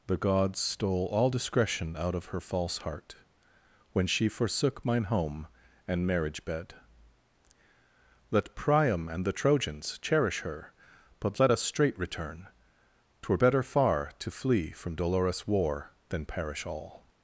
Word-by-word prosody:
The 95 Hz, -, +1 dB
Gods 95 Hz, 0 st, +2 dB
Stole 95 Hz, -3 st, 0 dB
all 115 Hz, +6 st, +3 dB
discretion 120 Hz, -9 st, 0 dB
out 90 Hz, +3 st, -2 dB
of 90 Hz, -, -5 dB
her -, -, -6 dB
false 90 Hz, -2 st, -2 dB
heart -, -, -10 dB, 0.8 s
When 95 Hz, -1 st, +2 dB
she 110 Hz, +5 st, +3 dB
forsook 125 Hz, +6 st, 0 dB
mine 120 Hz, -2 st, +2 dB
home 80 Hz, -4 st, -2 dB, 0.4 s
and 90 Hz, 0 st, 0 dB
marriage 80 Hz, -5 st, -1 dB
bed. 80 Hz, 0 st, -7 dB, 1.6 s
Let -, -, +1 dB
Priam 135 Hz, -, +3 dB
and 85 Hz, +3 st, -4 dB
the 95 Hz, -, +1 dB
Trojans 115 Hz, -, +1 dB
cherish -, -, +2 dB
her! -, -, -9 dB, 0.5 s
But 105 Hz, +2 st, -3 dB
let 135 Hz, -1 st, +7 dB
us 120 Hz, -, +4 dB
straight 145 Hz, -6 st, +2 dB
return: 85 Hz, 0 st, -7 dB, 0.7 s
'twere -, -, +2 dB
better 125 Hz, +1 st, +5 dB
far 130 Hz, -, +2 dB
To -, -, -5 dB
flee 115 Hz, -12 st, 0 dB
from 85 Hz, -2 st, -8 dB
dolorous 90 Hz, +2 st, 0 dB
war 75 Hz, -9 st, 0 dB, 0.2 s
than 75 Hz, -, -4 dB
perish -, -, -6 dB
all." -, -, -10 dB
95 Hz, 145 wpm, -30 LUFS, 85-120 Hz, 1.6 s, let